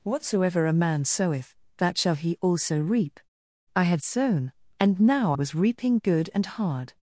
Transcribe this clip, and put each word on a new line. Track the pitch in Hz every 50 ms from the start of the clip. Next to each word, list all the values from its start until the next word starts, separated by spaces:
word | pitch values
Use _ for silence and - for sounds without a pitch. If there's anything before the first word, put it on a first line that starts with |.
| _
'Whatsoever | 202 247 302 - - - 196 185 185 175 175 160
a | 160 160
man | 165 170 165 156 147 139
soweth | - - - 190 175 151 131 131 - _ - - - _
that | - 185 175 170
shall | - - 185 160
he | 143 165 165 170 _
also | - 180 175 160 - - 160 151
reap.' | 151 165 226 240 185 143 _ - _ _ _ _ _ _ _ _ _ _ _
I | 190
had | 180 175 175 151
sown | - - - 240 269 262 202 147 127 131 _ _ - - - -
and | 190 202 190 180
now | 214 233 277 285 233 170
was | 143 135 143 143 151
reaping | 156 190 226 233 - - 254 240 220
good | - 202 170 160 165 - -
and | 208 190
hard. | - - - 214 175 139 127 127 - _ _ _ _ _